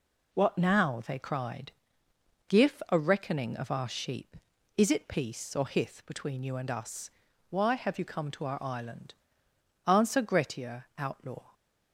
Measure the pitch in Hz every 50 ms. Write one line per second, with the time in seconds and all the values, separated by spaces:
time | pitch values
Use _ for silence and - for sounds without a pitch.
0 | _ _ _ _ _ _ _ - 196 - - 180 175 180 196 208 185 147 123 117
1 | 113 - 139 135 - - 156 135 123 117 123 - 139 - _ _ _ _ _ _
2 | _ _ _ _ _ _ _ _ _ _ 190 208 262 294 - - - - - 165
3 | 147 156 196 196 - - 170 147 123 113 117 - 123 - 143 131 127 117 - -
4 | - - 131 - - _ - - _ _ _ _ _ _ _ - 208 190 - -
5 | - - - 165 135 110 117 - - - - 143 139 - - 180 123 - - -
6 | _ - - - - 151 135 127 131 135 131 127 127 131 123 113 - - - -
7 | - - _ _ _ _ _ _ _ _ 180 185 208 226 254 247 - 202 175 -
8 | 175 - - 165 151 143 - - 156 135 135 139 139 135 127 120 120 117 117 -
9 | - - - _ _ _ _ _ _ _ _ _ _ _ _ _ _ - 185 202
10 | 233 226 - 277 226 - 190 170 131 - - - 123 120 120 123 - _ _ -
11 | 143 135 - _ - 135 120 - - - _ _ _ _ _ _ _ _